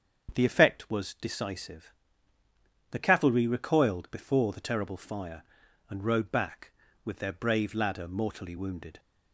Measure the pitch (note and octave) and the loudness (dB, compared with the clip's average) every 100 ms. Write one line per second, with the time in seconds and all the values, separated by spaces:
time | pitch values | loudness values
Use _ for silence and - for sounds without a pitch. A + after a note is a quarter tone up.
0 | _ _ - - B2 - D#3 - - G#2+ | _ _ -6 0 2 6 6 6 -6 -6
1 | F#2+ - A2+ - G2+ F#2 - E2 - _ | -6 -8 -10 -6 -6 -6 -10 -14 -18 _
2 | _ _ _ _ _ _ _ _ _ - | _ _ _ _ _ _ _ _ _ -2
3 | - F#3 D3 A#2+ A#2+ A#2+ - D#3 B2+ F2+ | 4 6 6 4 2 0 2 4 4 2
4 | - - - C3+ A2 F2+ - A2+ G2 F#2 | -8 -14 0 2 2 -2 -4 -4 -4 -8
5 | - G#2 F2+ D#2+ _ _ _ _ _ G2 | -8 -8 -8 -12 _ _ _ _ _ -6
6 | G#2+ A2+ G2+ B2 F2+ - - _ _ _ | 0 0 0 -2 -4 -8 -20 _ _ _
7 | - G2 G2 F2 A#2 A2 G#2 G#2+ G#2 F#2 | -10 -6 -8 -4 0 0 0 -2 -2 -4
8 | F2 F#2 A2 - F2+ F2 F#2+ F2+ D#2+ - | -6 -4 -4 -4 -10 -6 -6 -6 -12 -18
9 | _ _ _ | _ _ _